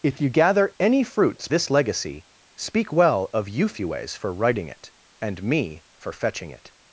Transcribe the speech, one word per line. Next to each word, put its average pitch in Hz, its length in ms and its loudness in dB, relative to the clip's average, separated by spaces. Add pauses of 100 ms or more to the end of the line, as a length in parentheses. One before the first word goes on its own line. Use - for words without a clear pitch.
If 143 160 -2
you 143 100 2
gather 190 500 4
any 254 240 4
fruits - 440 0
this 160 240 0
Legacy, 104 540 0 (320)
speak - 340 -4
well 147 420 4
of 107 140 0
Euphues 98 680 -4
for 95 160 -6
writing 104 340 0
it, - 240 -18 (300)
and 98 200 -6
me 101 440 -4 (100)
for - 160 -10
fetching 92 400 -6
it. - 220 -20 (200)